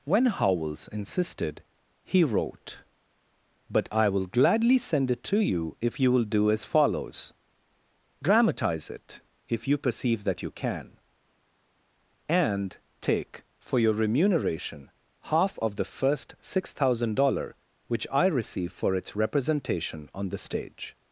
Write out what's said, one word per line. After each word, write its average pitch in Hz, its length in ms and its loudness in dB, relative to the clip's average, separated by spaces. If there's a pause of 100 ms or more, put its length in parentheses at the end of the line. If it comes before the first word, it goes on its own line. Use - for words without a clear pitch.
When 214 220 2
Howells 95 600 0
insisted, 104 720 -2 (420)
he 185 200 4
wrote: 98 560 -2 (880)
But 104 220 0
I 110 180 2
will 95 160 0
gladly 220 540 4
send 135 320 0
it 123 140 -2
to 208 140 2
you 87 400 0
if 117 200 -2
you 127 120 4
will 127 120 4
do 107 260 2
as 110 160 0
follows: 90 680 0 (920)
dramatize 135 680 2
it, - 320 -12 (260)
if 113 200 -2
you 143 100 2
perceive 117 460 0
that 98 180 -2
you 85 80 -6
can, 85 500 -6 (1300)
and 107 480 0 (240)
take, - 440 -2 (140)
for - 220 -2
your 110 140 4
remuneration, 107 960 0 (400)
half 175 300 0
of 104 160 -2
the 101 100 -2
first - 520 -2
six - 360 -2
thousand 120 400 0
dollar 104 420 0 (300)
which 117 260 -2
I 147 140 2
receive 110 440 0
for 95 240 0
its 92 220 -4
representation 107 1000 -2
on 98 140 -4
the 95 100 -4
stage. - 600 -6 (140)